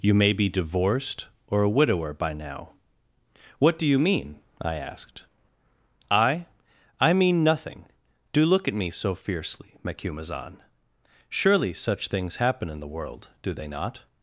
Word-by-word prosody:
You 105 0 +4
may 100 0 +6
be 100 0 +1
divorced 95 - -1 0.2
or 105 0 +2
a 100 - +4
widower 95 - +2
by 80 +1 -3
now." 75 -2 -10 0.9
"What 160 +4 +5
do 165 - -2
you 140 -2 +5
mean?" 155 - +1 0.2
I 80 -1 -3
asked. 70 -3 -11 0.8
"I? 125 +12 +4 0.5
I 165 - +6
mean 180 -3 +4
nothing; 155 0 0 0.5
do 155 +1 +5
look 190 +3 +3
at - - +1
me 100 -4 -2
so 95 +3 -2
fiercely, 90 -3 -7
Macumazahn. 80 +3 -7 0.7
Surely 195 - +3
such - - -1
things 90 -3 -3
happen 120 -8 0
in 75 -1 -9
the 75 - -10
world, 80 +2 -9
do - - -4
they 75 - -9
not?" 75 -1 -7
100 Hz, 150 wpm, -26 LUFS, -, 0.9 s, may